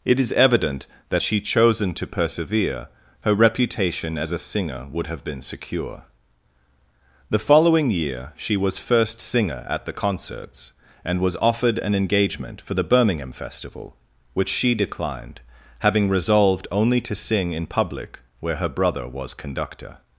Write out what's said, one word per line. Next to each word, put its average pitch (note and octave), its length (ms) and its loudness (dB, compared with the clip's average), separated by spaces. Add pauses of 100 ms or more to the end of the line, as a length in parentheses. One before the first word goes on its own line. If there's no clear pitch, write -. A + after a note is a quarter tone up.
It B2+ 160 4
is A#2 140 0
evident G2+ 540 2 (220)
that F2 120 0
she G#2 180 0
chosen A2 540 2
to - 120 -4
persevere, D#2+ 840 -2 (340)
her G#2+ 120 2
reputation G2+ 840 2
as D#2 140 -2
a E2+ 60 -2
singer C#2 540 -2
would D#2+ 160 -2
have D#2+ 160 -8
been C#2 180 -6
secure. C2 640 -8 (1300)
The G#2+ 100 2
following D#3 500 6
year C#2+ 460 -2
she - 220 -2
was F#2+ 200 0
first A#2 440 0
singer D#2+ 480 0
at D#2 160 -4
the - 80 -8
concerts, C#2 800 -6 (300)
and F2+ 160 -2
was F2+ 180 0
offered A#2 400 2
an G2+ 180 -2
engagement G2 640 -2
for - 140 -8
the F2+ 100 0
Birmingham F2 480 2
Festival, - 640 -12 (380)
which F#2+ 160 0
she B2 240 2
declined, D2 680 -4 (380)
having G2+ 320 4
resolved F#2+ 600 4
only A#2 300 2
to G#2+ 160 -4
sing F2+ 380 0
in E2 120 -2
public D#2+ 540 -4 (220)
where D#2+ 140 -2
her E2+ 140 -2
brother C#2+ 380 0
was C2 260 -8
conductor. - 680 -10 (180)